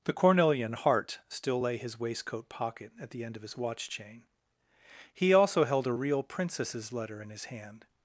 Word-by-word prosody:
The - - 0
cornelian 155 - +5
heart 115 - +1
still 125 -1 -3
lay 120 -1 -1
his 120 -1 -9
waistcoat 115 -1 -6
pocket 115 -2 -7
at - - -12
the 120 -2 -9
end 115 -1 -10
of 110 - -13
his 110 +2 -12
watch 120 -1 -5
chain. 110 +2 -11 0.9
He 185 +1 +4
also 195 -4 +7
held 135 -3 0
a 120 - 0
real 135 +3 0
princess's 125 -10 -5
letter 110 -3 -7
in 105 - -14
his 105 -1 -10
hand. 110 -2 -15
120 Hz, 185 wpm, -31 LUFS, 110-135 Hz, 0.9 s, also